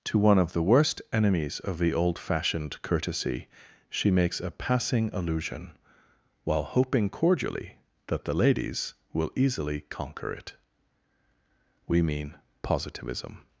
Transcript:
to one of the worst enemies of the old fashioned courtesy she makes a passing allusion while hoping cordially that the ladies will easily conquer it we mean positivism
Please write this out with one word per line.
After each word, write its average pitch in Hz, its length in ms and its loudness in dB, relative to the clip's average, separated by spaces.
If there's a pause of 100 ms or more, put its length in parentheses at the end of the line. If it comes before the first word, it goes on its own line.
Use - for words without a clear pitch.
to - 120 0
one 101 220 6
of 87 140 2
the 85 100 0
worst 123 380 4 (120)
enemies 95 460 0
of 90 180 -6
the 85 160 2
old 87 260 0
fashioned 80 640 -4
courtesy 80 680 -4 (420)
she - 220 0
makes 90 280 2
a 90 120 -6
passing 117 640 -2
allusion 82 640 -4 (680)
while 78 200 0
hoping 117 460 2
cordially 123 680 -2 (300)
that - 180 -2
the 73 80 -2
ladies 87 600 0 (200)
will 80 220 0
easily 76 460 0
conquer - 520 -8
it - 220 -14 (1400)
we 85 100 6
mean 73 360 -2 (240)
positivism 71 840 -6 (160)